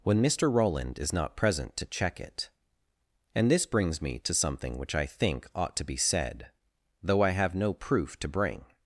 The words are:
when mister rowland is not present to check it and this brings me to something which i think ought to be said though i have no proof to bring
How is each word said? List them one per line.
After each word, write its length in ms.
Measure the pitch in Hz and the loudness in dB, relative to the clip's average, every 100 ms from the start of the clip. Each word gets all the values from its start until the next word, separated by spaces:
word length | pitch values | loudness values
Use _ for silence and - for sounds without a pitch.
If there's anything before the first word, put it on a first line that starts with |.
when 160 | - 104 | 4 4
mister 300 | 131 - 156 | 4 4 2
rowland 480 | 120 110 73 64 - | 4 2 0 -4 -4
is 160 | 80 | -2
not 220 | 92 73 | 0 -2
present 420 | - 107 78 64 - | 0 0 0 -6 -8
to 80 | |
check 340 | 76 - 92 - | -8 -4 -4 -4
it 300 | - - - _ _ _ _ _ _ _ _ | -12 -10 -10 _ _ _ _ _ _ _ _
and 160 | - 117 | 0 2
this 160 | 175 - | 2 2
brings 340 | 113 90 80 | 2 2 -2
me 160 | 71 60 | -4 -6
to 140 | - | -4
something 460 | 87 80 67 64 60 | 0 0 -2 -6 -6
which 160 | 67 | -4
i 100 | 78 | -2
think 420 | 69 - 107 65 - | -4 -2 -2 -2 -6
ought 240 | - 87 - | -6 -4 -4
to 80 | |
be 100 | 71 | -6
said 560 | 67 - 92 64 - - _ _ _ _ _ | -2 0 0 -2 -8 -18 _ _ _ _ _
though 180 | 95 98 | 0 4
i 100 | 98 | 4
have 220 | 92 95 | 2 0
no 180 | 92 104 | 2 -2
proof 440 | 90 - 123 73 - | -2 0 0 0 -8
to 80 | 76 | -4
bring 380 | 78 98 92 - _ | -2 -2 -4 -16 _